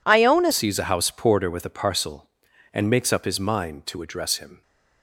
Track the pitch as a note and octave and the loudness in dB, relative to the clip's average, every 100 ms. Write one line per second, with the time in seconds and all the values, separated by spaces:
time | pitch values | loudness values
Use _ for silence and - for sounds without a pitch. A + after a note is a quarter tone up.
0 | - A3 A#3 E4 F4 - G#2+ F#2+ F#2 F2+ | 4 4 6 4 2 0 -2 -2 -2 -2
1 | - - A#2+ G2+ F2+ E2+ - - G2+ F2+ | -2 0 2 2 0 -6 -10 -4 -2 -2
2 | E2 D2 _ _ _ _ _ - G#2 B2 | -6 -10 _ _ _ _ _ -2 0 0
3 | - G2 G#2 F#2 G2 A2 E2+ C#2+ - F2 | 0 -2 -2 -4 -2 -2 -4 -10 -12 -12
4 | E2 F2+ D#2+ - D#2 - _ _ _ _ | -10 -8 -6 -6 -8 -20 _ _ _ _